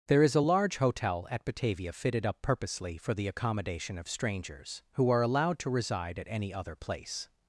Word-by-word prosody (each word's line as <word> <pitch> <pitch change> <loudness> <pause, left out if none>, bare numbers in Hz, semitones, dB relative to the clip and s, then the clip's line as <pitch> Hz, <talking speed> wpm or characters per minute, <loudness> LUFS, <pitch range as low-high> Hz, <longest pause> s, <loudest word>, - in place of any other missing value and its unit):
There 145 0 +8
is 150 -5 +6
a 150 - +8
large 180 +6 +4
hotel 90 -9 +1
at 120 -2 -5
Batavia 95 -8 -2
fitted 115 +2 -1
up 100 -3 -2
purposely 85 -2 -2
for 120 +8 -2
the 100 -1 -3
accommodation 100 -4 -3
of 85 -1 -11
strangers, 95 -1 -5
who 125 -2 +4
are 120 -1 +6
allowed 145 +8 +3
to 135 - -3
reside 90 -8 -1
at - - -10
any 105 -3 -4
other 95 -2 -7
place. - - -6
110 Hz, 190 wpm, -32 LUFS, 95-130 Hz, -, There